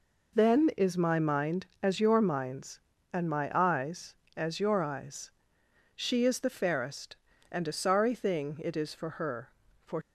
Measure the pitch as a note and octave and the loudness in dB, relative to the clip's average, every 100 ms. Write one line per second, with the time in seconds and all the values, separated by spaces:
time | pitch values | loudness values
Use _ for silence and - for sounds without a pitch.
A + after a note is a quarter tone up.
0 | _ _ _ A3 A3 B3 D#4 - F#3+ F3+ | _ _ _ 4 6 6 4 4 0 2
1 | E3+ E3 D#3 C#3+ D3 F3+ - _ G3 F#3 | 2 2 2 2 0 -4 -6 _ -2 2
2 | G#3+ A3 G3 C#3 C3 C3+ - - _ _ | 4 4 4 0 -4 -8 -12 -20 _ _
3 | _ F3+ E3+ D3+ C#3+ D#3+ F3+ D3 C#3 F3+ | _ -4 -2 -2 0 2 2 2 -2 -8
4 | - _ _ - E3 D#3+ G3+ G3+ D3 C3+ | -14 _ _ -6 -6 -2 0 0 0 -6
5 | C#3 - - _ _ _ _ _ _ - | -10 -14 -16 _ _ _ _ _ _ -8
6 | - B3 B3 B3 B3+ - F#3 D3 B2+ - | -2 2 2 2 -4 -2 -2 0 -4 -8
7 | - - _ _ _ F3 D3+ - F#3+ G3 | -16 -20 _ _ _ -6 -4 -2 2 2
8 | A3+ A#3+ G3+ E3+ C#3+ D#3 E3 D#3+ D3+ - | 2 0 -2 -2 -4 -6 -4 -4 -6 -6
9 | E3 - D#3 A#2 B2 _ _ _ _ D#3+ | -10 -6 -6 -6 -10 _ _ _ _ -8
10 | - | -8